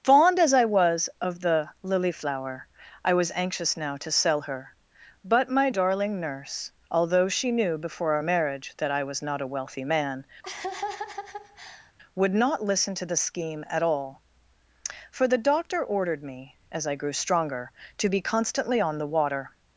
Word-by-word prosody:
Fond 315 Hz, +7 st, +8 dB
as 330 Hz, -5 st, +7 dB
I 255 Hz, -3 st, +7 dB
was 175 Hz, -6 st, +3 dB
of 180 Hz, -1 st, -3 dB
the 165 Hz, -3 st, +2 dB
"Lily 190 Hz, -1 st, +1 dB
flower," 135 Hz, -4 st, -6 dB, 0.4 s
I 185 Hz, -, +5 dB
was 180 Hz, -1 st, +3 dB
anxious 180 Hz, -2 st, 0 dB
now 145 Hz, -3 st, -4 dB
to 160 Hz, +3 st, -8 dB
sell 155 Hz, -1 st, +4 dB
her; 135 Hz, -2 st, -9 dB, 0.5 s
but 235 Hz, +6 st, +3 dB
my 270 Hz, +1 st, +3 dB
darling 195 Hz, -3 st, 0 dB
nurse, 140 Hz, -4 st, -6 dB, 0.2 s
although 180 Hz, +3 st, +3 dB
she 245 Hz, +6 st, +1 dB
knew 200 Hz, -10 st, +1 dB
before 160 Hz, 0 st, -3 dB
our 150 Hz, 0 st, +1 dB
marriage 150 Hz, -4 st, -1 dB
that 150 Hz, -, -1 dB
I 140 Hz, 0 st, 0 dB
was 140 Hz, +1 st, -5 dB
not 145 Hz, -1 st, -3 dB
a 135 Hz, -, -3 dB
wealthy 135 Hz, 0 st, -7 dB
man, 140 Hz, -3 st, -1 dB, 1.9 s
would 190 Hz, +1 st, +2 dB
not 240 Hz, +3 st, +2 dB
listen 200 Hz, -1 st, +2 dB
to 180 Hz, -, -4 dB
the 175 Hz, -1 st, -4 dB
scheme 160 Hz, -2 st, -1 dB
at 160 Hz, 0 st, -1 dB
all; 140 Hz, -5 st, -1 dB, 0.9 s
for 260 Hz, -1 st, +2 dB
the 255 Hz, 0 st, +4 dB
doctor 315 Hz, +7 st, +1 dB
ordered 175 Hz, -7 st, -2 dB
me, 135 Hz, 0 st, -14 dB
as 160 Hz, -1 st, -4 dB
I 145 Hz, -, -1 dB
grew 145 Hz, +1 st, -5 dB
stronger, 140 Hz, -6 st, -1 dB, 0.3 s
to 210 Hz, -, +2 dB
be 195 Hz, -1 st, 0 dB
constantly 230 Hz, +1 st, 0 dB
on 155 Hz, -6 st, 0 dB
the 150 Hz, 0 st, -5 dB
water. 145 Hz, -4 st, 0 dB
170 Hz, 165 wpm, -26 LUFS, 145-195 Hz, 1.9 s, Fond